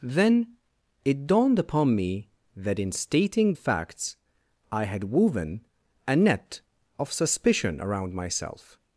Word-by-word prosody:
Then 215 - +3 0.6
it 140 +1 0
dawned 235 +5 +5
upon 150 -6 +2
me 95 +1 -4 0.3
that 100 +1 -4
in 95 -2 -3
stating 200 - +2
facts 165 - -4 0.6
I 110 -1 -1
had 100 0 -6
woven 110 - +1 0.5
a 135 - +2
net 205 +6 +2 0.4
of - - -5
suspicion 105 - +1
around 95 -2 -4
myself. 90 -1 -6
125 Hz, 120 wpm, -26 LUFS, -, 0.6 s, dawned